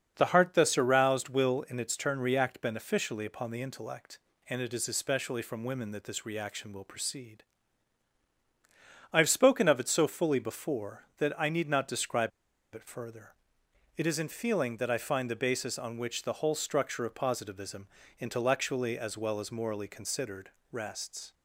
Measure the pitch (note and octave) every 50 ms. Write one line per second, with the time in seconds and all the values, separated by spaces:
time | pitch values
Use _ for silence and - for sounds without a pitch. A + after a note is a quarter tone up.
0 | _ _ _ - D3 - - F3+ F3+ F3+ - F3 D#3 - - D3+ B2+ B2 C3 C3
1 | C3 C3+ C3+ C3 - - B2+ C3+ C3 B2+ B2+ C3+ - - C3 B2 A#2 - - -
2 | - D3 C#3 C3+ B2 B2+ B2+ C3+ C3 B2 - - - A#2+ A2 G#2+ - - G#3+ G3+
3 | - - A#2+ G#2 G#2+ G#2 - - B2 A#2 A2+ A#2+ C3 C3+ - - A2 B2 C3 B2+
4 | _ - - - _ _ _ _ _ - B2+ B2 B2+ A#2 B2 A2+ - - A2 -
5 | - - C#3 B2+ - - C3 A#2 A2+ - B2 A2+ A2+ B2 C3+ C3 A2+ G#2 G#2 G2+
6 | - - G2+ - - A2+ G#2+ G#2+ G#2 G2+ - - - G#2+ G2+ F#2+ G2 - - -
7 | - - - C#3+ B2 A2+ G#2+ - _ _ _ _ _ _ _ _ _ _ _ _
8 | _ _ _ _ _ _ _ _ _ _ _ _ _ _ _ _ - - - -
9 | - - - D#3+ D#3+ C#3+ - - B3+ C4+ C4 - A3 D#3+ C#3+ B2 A#2 - - -
10 | D#3 C3+ - - F3+ D#3 C#3+ B2 G#2+ A2 - - - E3+ D3 A2+ G#2 G2+ A2+ -
11 | - _ _ _ D3+ D3 D3 D#3 D#3 D3+ D#3+ E3+ E3 D3 D3 C3+ C3 - B2 -
12 | - - - A#2+ A2+ A2+ _ _ _ _ _ _ _ _ - A2 - - - B2+
13 | A#2+ A#2 A2 A2 G#2 - - _ _ _ _ _ _ _ _ _ _ _ _ -
14 | D3+ E3 D#3 D3+ D#3+ D3 - - - A#3 A3 F3+ C3+ A#2+ A#2 G#2+ B2+ A#2+ A#2+ A2
15 | - - D3+ C3 B2+ A#2 A#2 G#2+ C3+ B2+ B2+ - - B2 - - B2+ A#2 A#2 A#2
16 | A#2+ A#2 - - - B2+ A2 - - D#3 D#3 - - - - C#3+ C3 - - -
17 | A#2+ A2 - - C#3+ C3 B2 - A2 G#2+ G2 F#2+ G2 - - G2 G2 - _ -
18 | - - _ _ B2+ A#2 - B2+ A#2 B2+ C3+ C3 - - C#3+ B2+ B2 A#2 A#2+ B2
19 | A#2+ G#2+ - G#2+ A2 G#2+ G#2+ G#2 G#2 - A#2 A2+ A2+ A2 G#2+ G#2 G2+ G2 - -
20 | G#2 - - - C3+ A2 G2 F#2+ F#2+ - _ _ _ _ - A#2+ G#2+ G2+ G2 -
21 | - - - - - - _ _